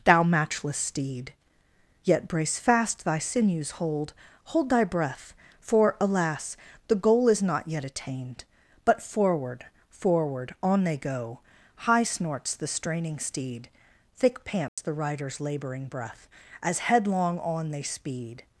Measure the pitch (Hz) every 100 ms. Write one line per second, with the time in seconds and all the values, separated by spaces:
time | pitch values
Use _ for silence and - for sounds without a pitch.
0 | - 170 170 165 156 - 147 - - -
1 | 139 127 131 _ _ _ _ _ _ _
2 | - 170 - 165 156 - - 233 226 -
3 | 175 156 - 247 214 165 143 - 165 151
4 | 147 - - _ - 320 262 240 196 175
5 | 147 - - - - _ - 220 214 -
6 | 196 190 165 151 - - - - - 208
7 | 214 233 247 214 190 147 165 156 135 -
8 | - 131 127 123 - _ _ _ - -
9 | - 220 196 165 127 123 - _ _ _
10 | 196 170 151 131 127 - 185 196 180 147
11 | 143 131 117 120 _ _ _ _ - 233
12 | 233 - 165 139 - - 151 - 170 165
13 | 165 151 - - 131 120 123 _ _ _
14 | _ - 254 247 - 202 135 - - 151
15 | 147 147 139 - 147 147 139 131 135 139
16 | 113 - - - - - 170 175 - 240
17 | 202 190 175 175 170 160 160 147 143 -
18 | 147 123 117 123 _ _